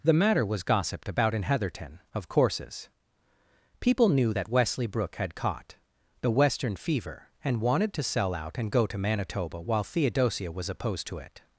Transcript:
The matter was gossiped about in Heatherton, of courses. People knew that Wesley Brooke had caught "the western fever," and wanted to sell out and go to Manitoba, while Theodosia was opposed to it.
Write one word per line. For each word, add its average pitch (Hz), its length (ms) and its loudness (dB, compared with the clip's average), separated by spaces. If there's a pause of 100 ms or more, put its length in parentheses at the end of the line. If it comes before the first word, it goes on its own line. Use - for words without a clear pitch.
The 156 100 6
matter 180 300 4
was 101 200 -2
gossiped - 440 0
about 110 280 2
in 107 80 -2
Heatherton, 85 560 -4 (160)
of 101 120 -4
courses. - 640 0 (880)
People 240 300 4
knew 127 240 4
that 98 160 -2
Wesley 120 400 0
Brooke 101 280 -2
had 92 200 -4
caught - 400 -6 (460)
"the 123 100 0
western 123 460 0
fever," - 500 -6 (160)
and 123 160 0
wanted 147 340 0
to 143 100 -4
sell 98 300 0
out 80 240 -6
and 107 140 -4
go 117 160 2
to - 100 -6
Manitoba, 98 600 -2
while 104 240 -2
Theodosia 123 680 0
was 90 180 -6
opposed 98 380 -4
to 87 100 -8
it. - 240 -14 (160)